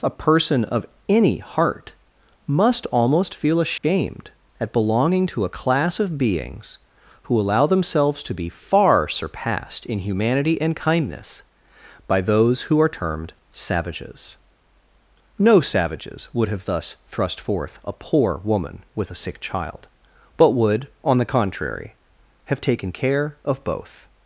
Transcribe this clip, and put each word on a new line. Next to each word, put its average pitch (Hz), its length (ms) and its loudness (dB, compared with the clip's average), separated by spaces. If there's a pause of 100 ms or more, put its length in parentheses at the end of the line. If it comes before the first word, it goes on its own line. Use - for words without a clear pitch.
A 143 60 0
person 156 560 2
of - 220 -2 (200)
any 196 300 4
heart - 560 -2 (540)
must 196 400 2
almost 135 480 2
feel 165 260 0
ashamed 156 680 -2 (280)
at 117 140 -4
belonging 131 540 2
to 110 180 -2
a 87 40 -4
class 143 500 0
of 180 180 -2
beings 98 640 -4 (440)
who 117 160 2
allow 104 280 2
themselves 156 560 0
to - 100 -8
be 85 160 -6
far 143 580 4
surpassed - 760 -6
in 110 140 -4
humanity 117 600 0
and 160 160 -2
kindness 160 680 -2 (640)
by 95 120 4
those 110 440 2
who 156 180 2
are 156 80 4
termed 80 440 -6 (180)
savages; - 840 -6 (1000)
no 208 240 6
savages - 720 -4
would 117 140 2
have 98 180 -6
thus 85 400 -4
thrust - 340 -4
forth 90 440 -4
a - 100 -8
poor 107 500 0
woman 101 400 -2 (120)
with 98 160 -4
a 90 100 -6
sick - 180 -6
child, - 480 -8 (480)
but 160 140 8
would, 117 380 2 (160)
on 127 160 2
the 120 100 0
contrary, 76 680 -2 (500)
have 135 140 -4
taken 113 320 -2
care 143 540 -2
of - 180 -2
both. - 440 -8 (180)